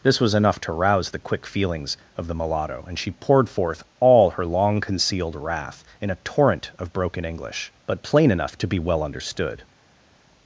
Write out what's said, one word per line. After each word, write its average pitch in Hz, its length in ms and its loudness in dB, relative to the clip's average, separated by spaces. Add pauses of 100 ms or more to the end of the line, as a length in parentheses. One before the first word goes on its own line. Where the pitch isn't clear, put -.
This 135 160 4
was 113 140 2
enough 104 280 4
to - 100 -6
rouse 90 400 0
the 82 80 -10
quick - 260 -6
feelings 85 500 -4 (220)
of 90 80 -8
the 85 80 -6
mulatto, 78 540 -6
and 90 100 -10
she - 140 -6
poured 131 360 2
forth 85 360 -4 (160)
all 120 320 8
her 90 160 -4
long 101 340 2
concealed 90 540 -4
wrath 76 480 -8 (180)
in 101 80 -6
a 90 140 -4
torrent 123 560 2
of 90 120 -8
broken 90 320 -4
English, 82 480 -10 (140)
but 98 160 -4
plain 151 300 4
enough 80 260 -2
to 104 100 -4
be 92 120 -2
well 80 240 0
understood. 73 580 -6 (840)